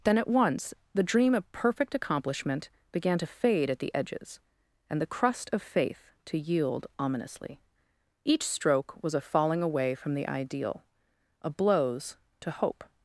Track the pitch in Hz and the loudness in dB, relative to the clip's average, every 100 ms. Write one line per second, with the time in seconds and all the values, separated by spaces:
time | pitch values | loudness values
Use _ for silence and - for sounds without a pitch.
0 | - 220 220 247 208 135 - - _ 190 | 4 4 4 4 4 2 -6 -14 _ 0
1 | 180 233 254 240 - - 240 233 285 269 | 2 4 4 2 -2 0 0 2 -2 -2
2 | - 147 139 139 147 139 - _ _ 175 | 0 -2 0 -4 -2 -4 -6 _ _ -2
3 | 180 175 165 - 240 190 139 135 - 143 | 0 0 -2 0 2 4 2 -2 -2 -2
4 | - - - - _ _ _ _ _ 151 | -4 -8 -12 -20 _ _ _ _ _ -4
5 | 160 - 247 247 - 208 - 185 135 - | -4 0 0 0 -4 -6 -2 0 0 -4
6 | - _ - 160 151 170 139 131 - - | -18 _ -6 -6 0 0 0 -2 -8 -4
7 | 139 127 - - - - _ _ _ _ | -2 -2 -6 -12 -14 -14 _ _ _ _
8 | _ _ - 311 - - 160 135 - - | _ _ 0 0 0 0 2 2 2 -8
9 | 165 147 - 156 156 165 170 147 131 127 | -2 -2 0 2 2 2 0 0 0 -2
10 | 151 143 - 135 135 139 110 - _ _ | -4 -4 -2 -4 -6 -4 -6 -6 _ _
11 | _ _ _ _ - 147 202 185 127 120 | _ _ _ _ -8 0 2 2 2 -2
12 | - - _ _ 170 - 202 - - _ | -10 -16 _ _ -10 -2 -4 -4 -16 _